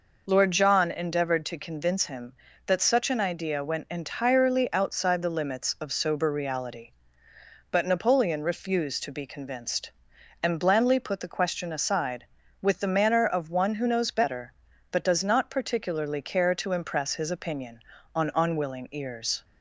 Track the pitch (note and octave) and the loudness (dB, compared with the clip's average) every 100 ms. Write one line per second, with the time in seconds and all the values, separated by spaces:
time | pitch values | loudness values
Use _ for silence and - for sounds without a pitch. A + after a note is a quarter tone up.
0 | _ _ - F#3+ G3 F3+ G3 G3 F3 - | _ _ 2 4 4 4 6 6 4 -2
1 | F3 E3+ E3+ E3 D3+ D3 E3 D#3 D#3+ F#3+ | -2 0 2 0 0 -10 -8 -4 -2 -2
2 | - C3 A#2+ _ - - - F#3 - A#3+ | -4 -6 -10 _ -20 -16 -2 0 2 2
3 | - B3 F#3+ E3+ D#3+ D3 C#3+ D#3+ - F3 | 0 -2 -2 -2 -4 -4 -2 -4 -4 -8
4 | D#3 - A#3+ C4 C4 B3+ B3+ F#3+ G3 - | -8 -2 2 4 4 2 0 0 -2 0
5 | F#3 F3+ F3 D#3+ D3 B2+ - - D3 - | 0 2 0 -2 -2 -4 -6 -6 -6 -2
6 | D#3 D3 D#3 D3 C#3 C3 B2+ A#2 A#2 _ | -2 0 0 0 -2 -4 -6 -10 -18 _
7 | _ _ _ - - - _ F3 E3+ F3+ | _ _ _ -20 -20 -20 _ 0 2 2
8 | A3+ C4+ G3 D3+ D3+ E3 F#3 F#3+ D3 - | 4 4 4 2 -2 -4 0 0 0 -4
9 | - C#3+ C#3 - C3+ B2+ A#2+ - - _ | -6 -8 -8 -10 -8 -8 -6 -6 -8 _
10 | _ - - - E3+ E3 F3+ G#3 B3 C4 | _ -20 -20 -2 -2 2 4 4 6 2
11 | - G3 F3+ - F3+ - F3 D#3 - G3 | 0 -6 -6 -2 -2 -2 -6 -4 0 0
12 | C3+ B2 - _ _ _ G3 F#3+ G3 F#3+ | 0 -4 -10 _ _ _ 0 2 0 2
13 | G#3+ A#3 A#3 F3+ D#3 F3 G3 G#3+ A#3+ A#3 | 4 4 2 0 -2 0 0 0 0 0
14 | A#3 - A#3 B2 B2 _ _ _ _ F3+ | 0 0 0 -2 -10 _ _ _ _ 0
15 | F#3 E3 F#3+ A#3+ - C4+ - A3+ - D#3 | 2 2 2 2 2 -4 -2 -4 -2 -2
16 | D3 D3 - F#3 F3+ F3+ G3+ F3+ E3 D#3 | -2 -4 -2 2 2 0 -2 -4 -2 -2
17 | C#3 - D#3 F3 - D3 B2 A#2 - - | -2 -4 -4 -4 -4 -6 -8 -16 -20 -20
18 | _ D#3+ D#3 D#3+ E3+ D#3+ C#3 C3 B2+ D3 | _ -2 0 2 2 0 -2 -4 -8 -8
19 | C3+ A#2 A#2 - _ _ | -8 -8 -6 -6 _ _